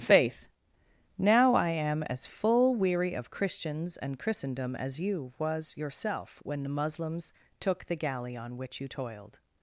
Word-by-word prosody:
"Faith - - +6 0.7
now 240 +6 +7
I 175 - +4
am 155 -2 0
as 125 -4 +1
full 245 +4 +4
weary 180 -4 +1
of 125 -1 -6
Christians 170 -3 -2
and 135 0 -6
Christendom 130 - -1
as 135 +2 -2
you 175 -9 -3
was 155 0 -2
yourself 150 +8 -3
when 145 -1 -5
the 140 - -5
Muslims 155 +3 -2 0.3
took 185 -2 -1
the 175 - -2
galley 130 -6 -4
on 120 +1 -9
which 130 +1 -8
you 135 - -5
toiled. 115 -6 -9
155 Hz, 155 wpm, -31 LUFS, 130-180 Hz, 0.7 s, now